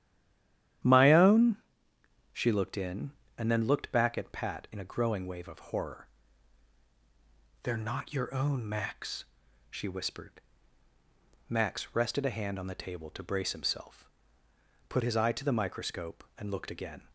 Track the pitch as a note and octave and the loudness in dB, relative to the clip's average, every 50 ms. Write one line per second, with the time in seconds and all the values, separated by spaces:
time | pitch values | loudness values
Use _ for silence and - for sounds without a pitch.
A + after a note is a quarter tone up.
0 | _ _ _ _ _ _ _ _ _ _ _ _ _ _ _ _ - B2+ C3 C3 | _ _ _ _ _ _ _ _ _ _ _ _ _ _ _ _ 4 6 8 8
1 | C3+ C#3+ D3+ E3 F#3 G3 G#3+ A3+ A#3+ A#3+ G3+ - _ _ _ _ _ _ _ _ | 10 10 10 10 8 8 8 8 6 4 2 0 _ _ _ _ _ _ _ _
2 | _ _ _ _ _ _ _ - - A#2+ G#2+ G2+ F#2 - - G2+ F#2 F2+ F2+ A2 | _ _ _ _ _ _ _ 0 2 2 2 2 0 0 -2 -4 -4 -4 -4 -4
3 | C#3+ C#3 - _ _ _ _ - A2+ A2+ A#2 A2+ A2+ A2+ C#3+ - - - - A#2+ | -6 -8 -10 _ _ _ _ -4 0 2 2 2 4 2 2 0 0 0 2 2
4 | A#2 A#2 - A2 G2 - - - - G2+ E2+ - - - - G#2 F#2 F#2 - - | 2 2 0 -4 -8 -6 -8 -6 -4 -4 -6 -8 -10 -10 -10 -10 -10 -6 -2 -2
5 | A#2 A#2 G#2+ F#2+ F#2 F#2 F2+ F2 E2+ - D#2+ - - - - G#2 E2+ D2+ - - | 0 0 0 -2 -4 -6 -8 -8 -10 -12 -14 -16 -10 -4 -4 -4 -4 -4 -8 -12
6 | - _ _ _ _ _ _ _ _ _ - _ _ _ _ _ _ _ _ _ | -16 _ _ _ _ _ _ _ _ _ -20 _ _ _ _ _ _ _ _ _
7 | _ _ _ _ _ _ _ _ _ _ _ _ - B2+ A#2 A2+ A2 A2 B2 C3+ | _ _ _ _ _ _ _ _ _ _ _ _ -4 -4 -4 -2 -4 -4 -6 -6
8 | - - - C3+ B2+ - C3+ C3 C#3 D3 C#3+ B2+ A#2 G#2 G#2 - - - - - | -8 -6 -4 -4 -4 -4 -2 -2 0 0 0 -2 -4 -4 -4 -4 -4 -6 -8 -10
9 | - - - - - _ _ _ _ _ _ _ _ _ - - - G2 F2+ F#2+ | -12 -10 -10 -12 -14 _ _ _ _ _ _ _ _ _ -10 -6 -6 -6 -6 -4
10 | - - - - F2 F#2 _ - _ _ _ _ _ _ _ _ _ _ _ _ | -6 -6 -8 -10 -16 -16 _ -20 _ _ _ _ _ _ _ _ _ _ _ _
11 | _ _ _ _ _ _ _ _ _ - A#2 A2+ A2 G2 - - - - - A#2 | _ _ _ _ _ _ _ _ _ -2 0 0 0 0 -2 -8 -12 -4 -2 -2
12 | A#2 - - C#3+ C3 C3+ G2 A2 G#2 G2+ G2+ F#2+ F#2 F#2+ F#2 - - F#2+ F2+ E2 | -2 0 -2 -2 -2 -2 -4 -4 -4 -4 -4 -4 -6 -6 -8 -8 -8 -8 -8 -8
13 | D#2+ D#2 - - F2+ - G2 F#2+ F#2 - - D#2+ - - - - - - - - | -10 -10 -10 -12 -6 -2 -2 -2 -2 -2 -6 -4 -4 -4 -4 -4 -8 -16 -20 -20
14 | - _ _ _ _ _ _ _ _ _ _ _ _ _ _ _ _ _ - C3 | -20 _ _ _ _ _ _ _ _ _ _ _ _ _ _ _ _ _ -2 0
15 | A#2 B2 G#2+ A2 A2 A#2 A#2 - C#3 C#3+ B2 A2+ G2+ F#2 - - - - - F#2+ | 0 2 2 2 2 2 0 0 0 0 0 2 0 -2 -4 -6 -8 -8 -6 -6
16 | E2+ E2 - _ - _ _ - G#2 G#2 G2 F#2 - - F2 E2 F#2 E2 D#2 - | -8 -8 -10 _ -20 _ _ -10 -6 -4 -4 -4 -6 -8 -10 -8 -8 -10 -10 -14
17 | - - | -16 -20